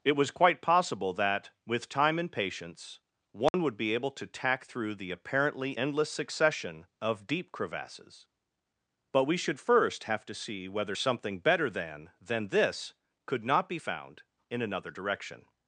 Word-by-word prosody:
It 145 - +5
was 140 -1 +3
quite 175 -6 +6
possible 170 - +3
that, 100 +1 0 0.2
with 120 +1 -2
time 150 +3 +4
and 170 0 -3
patience, 85 -3 -6 0.3
one 155 - +2
would 145 -5 0
be 110 -1 0
able 120 +4 0
to - - -10
tack 130 -1 -1
through 110 -4 -5
the 95 -2 -9
apparently 135 +8 0
endless 145 +5 0
succession 150 - 0
of 110 -2 -2
deep 170 +4 -3
crevasses; - - -9 0.8
but 135 -1 +5
we 165 +5 +2
should 170 -5 -1
first 240 - +4
have 110 -1 -2
to 110 - -9
see 100 -3 -7
whether 105 +2 -3
something 110 -7 -1
better - - +4
than 80 0 -7
than 115 -4 -3
this - - +2 0.3
could - - -3
not - - +3
be - - -4
found - - -8 0.3
in 120 0 -3
another 95 -6 -4
direction. - - -5
120 Hz, 165 wpm, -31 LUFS, 100-150 Hz, 0.8 s, quite